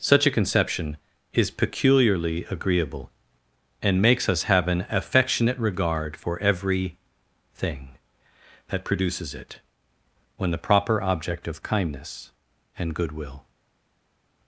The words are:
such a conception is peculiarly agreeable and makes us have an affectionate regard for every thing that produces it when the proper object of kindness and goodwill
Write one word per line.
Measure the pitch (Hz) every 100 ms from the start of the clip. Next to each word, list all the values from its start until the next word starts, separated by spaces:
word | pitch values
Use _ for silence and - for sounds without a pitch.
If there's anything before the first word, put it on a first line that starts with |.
such | - 143
a | 147
conception | 117 95 107 95 - 78 73 _ _ _
is | - 98
peculiarly | - - - 131 135 120 92 85 82 -
agreeable | 85 95 90 73 69 67 _ _ _ _ _ _ _
and | 104 92
makes | 110 123 -
us | 90 -
have | 95 85
an | 87 -
affectionate | 101 - 131 127 - 117 127
regard | 110 92 85 80 78 -
for | - 87
every | 101 92 98 95 92 - _ _ _ _ _
thing | - 87 69 67 - _ _ _ _ - - _
that | 95
produces | - 92 92 - 80
it | 71 - - _ _ _ _ _ _ _ -
when | 92
the | 82
proper | - 101 101 110
object | 95 90 85 85 -
of | 80
kindness | - 107 82 69 - - - _ _ _ _
and | - 85
goodwill | 78 82 76 71 67 _ _ _ _ _ _ _ _ _ _